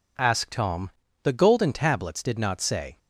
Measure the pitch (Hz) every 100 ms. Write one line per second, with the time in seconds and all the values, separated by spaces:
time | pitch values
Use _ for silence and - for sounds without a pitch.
0 | _ - 123 113 - - 101 87 92 _
1 | _ _ 143 123 196 240 175 - 156 113
2 | 90 - - 113 104 92 - 95 69 -